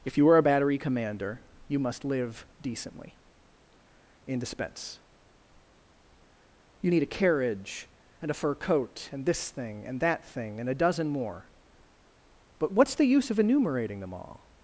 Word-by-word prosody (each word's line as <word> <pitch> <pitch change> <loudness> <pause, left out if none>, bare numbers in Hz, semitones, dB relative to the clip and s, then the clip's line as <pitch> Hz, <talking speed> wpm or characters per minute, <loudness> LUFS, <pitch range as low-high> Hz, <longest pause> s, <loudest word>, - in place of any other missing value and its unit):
If 130 - -8
you 145 +1 +8
are 165 - +10
a 160 - +8
battery 140 -1 +4
commander, 115 -6 -4 0.3
you 140 -1 -1
must 125 +1 -4
live 125 -4 -3 0.2
decently; 120 -5 -9 1.1
in 130 -2 -3
dispense 125 - -8 1.8
you 175 - +1
need 170 -3 +4
a - - -1
carriage, 130 - 0 0.3
and 160 - -7
a 150 - -1
fur 150 -1 -2
coat, 155 - -2
and 135 -1 -9
this 175 - 0
thing 110 -6 -10
and 130 0 -8
that 165 -1 +1
thing, 110 -4 -9
and 120 +2 -5
a 130 - 0
dozen 170 0 +2
more... 140 -3 -6 1.1
but 155 - -1
what's 265 +6 +5
the 305 - +5
use 270 -1 +4
of 220 - -1
enumerating 135 - +2
them 95 -1 -11
all 90 - -15
140 Hz, 155 wpm, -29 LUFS, 120-165 Hz, 1.8 s, are